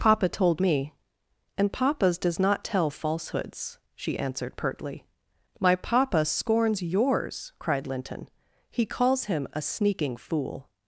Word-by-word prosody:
"Papa 215 -4 +5
told 180 -3 +2
me; 150 -6 +2 0.6
and 200 0 +2
papas 255 - +2
does 175 -1 0
not 195 +2 +3
tell 180 -7 +1
falsehoods," 155 +2 -4 0.2
she - - -3
answered 135 -1 -4
pertly. - - -5 0.5
"My 180 -1 +6
papa 225 -4 +2
scorns 220 +5 +2
yours!" 230 - 0
cried 135 -1 -1
Linton. 130 -1 -6 0.4
"He 235 -3 0
calls 255 +3 +2
him 155 -9 -2
a 155 - -2
sneaking 150 - 0
fool." 135 -1 -4
180 Hz, 130 wpm, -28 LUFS, 155-220 Hz, 0.6 s, My